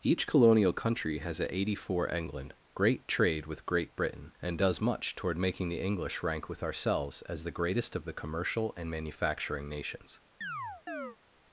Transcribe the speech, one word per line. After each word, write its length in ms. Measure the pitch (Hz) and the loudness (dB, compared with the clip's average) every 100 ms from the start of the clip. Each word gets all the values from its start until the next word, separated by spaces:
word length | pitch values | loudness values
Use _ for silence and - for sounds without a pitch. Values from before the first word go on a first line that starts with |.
Each 220 | 113 170 | 2 2
colonial 480 | - 143 117 110 98 | 4 8 8 8 6
country 460 | - 117 117 80 73 | 2 -2 -2 -2 -2
has 200 | 80 87 | -4 -2
a 160 | 85 | -2
eighty 320 | 90 98 101 - | 0 0 -2 -2
four 200 | 90 - | 0 0
ENGLAND. 480 | 87 82 69 69 - _ | -2 -4 -6 -10 -14 _
great 320 | - 101 131 - | 2 2 2 -2
trade 400 | - 98 78 73 | 4 4 4 -2
with 200 | 78 - | -8 0
Great 300 | 87 - - | 0 0 -2
Britain, 380 | 87 - 76 _ | -2 -2 -14 _
and 180 | 90 85 | -4 2
does 220 | 95 87 | 2 4
much 340 | 113 - - | 0 0 -4
toward 240 | - 92 85 | -2 -2 2
making 300 | 92 - 87 | 0 0 -2
the 140 | 85 | -2
English 400 | 98 98 76 - | -2 -2 -2 -2
rank 260 | 85 80 - | -2 -2 -6
with 160 | 85 | -6
ourselves 560 | 82 - 113 87 71 - | -4 0 0 0 -2 -6
as 200 | - 82 | -6 -6
the 80 | 82 | -6
greatest 420 | 80 85 104 - 90 | -2 0 0 -2 -4
of 100 | 82 | -6
the 80 | |
commercial 580 | - 78 80 85 117 110 - | -6 -4 -2 -2 0 -2 -4
and 120 | 82 | -4
manufacturing 760 | 80 78 - 80 76 - 73 71 | -4 -4 -2 -2 -2 -4 -4 -4
nations. 520 | 73 - - - - _ _ 1077 1077 988 740 - 311 262 233 _ _ _ | -6 -6 -10 -14 -20 _ _ -10 -8 -8 -10 -10 -8 -8 -14 _ _ _